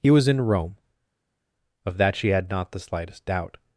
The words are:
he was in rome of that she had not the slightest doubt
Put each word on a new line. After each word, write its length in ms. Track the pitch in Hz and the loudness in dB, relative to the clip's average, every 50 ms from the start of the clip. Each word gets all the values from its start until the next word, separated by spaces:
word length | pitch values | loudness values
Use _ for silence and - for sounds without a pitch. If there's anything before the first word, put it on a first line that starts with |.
he 80 | - 139 | 6 6
was 180 | 151 147 127 | 6 6 4
in 140 | 139 139 131 | 4 0 0
rome 360 | 123 110 104 92 82 87 98 _ _ _ _ _ _ _ _ _ _ _ _ _ _ _ _ _ _ _ _ _ _ | 2 0 0 0 0 -4 -10 _ _ _ _ _ _ _ _ _ _ _ _ _ _ _ _ _ _ _ _ _ _
of 100 | 98 90 | -10 0
that 180 | 95 98 98 95 | 0 0 0 0
she 140 | - - 104 | 0 0 0
had 220 | 98 95 92 90 | 0 0 0 -2
not 220 | 98 92 90 _ | -6 -6 -6 _
the 60 | - 98 | -10 -14
slightest 460 | - - - 85 85 - - - _ | -10 -8 -8 -8 -8 -10 -14 -14 _
doubt 320 | - 92 90 82 - - _ _ _ _ | -6 -6 -6 -6 -8 -14 _ _ _ _